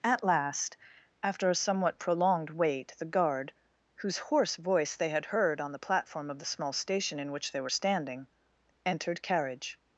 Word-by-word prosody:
At 240 0 +3
last, 150 -7 +2 0.4
after 195 -1 0
a - - +5
somewhat 185 -2 +2
prolonged 175 -2 +3
wait, 155 -5 0
the 165 - -6
guard, 155 -5 +1 0.4
whose 195 -3 -2
hoarse 300 -1 +2
voice 165 -3 +1
they 165 -2 0
had 155 0 0
heard 200 -8 +2
on 145 0 -5
the - - -8
platform 155 -6 -1
of 140 - -10
the 165 - -13
small 145 -5 -2
station 190 -2 0
in 140 0 -5
which 145 +1 -4
they 135 - -3
were - - -5
standing, 140 -10 0 0.6
entered 170 -1 -1
carriage. 150 -9 -2
165 Hz, 175 wpm, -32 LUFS, 145-190 Hz, 0.6 s, a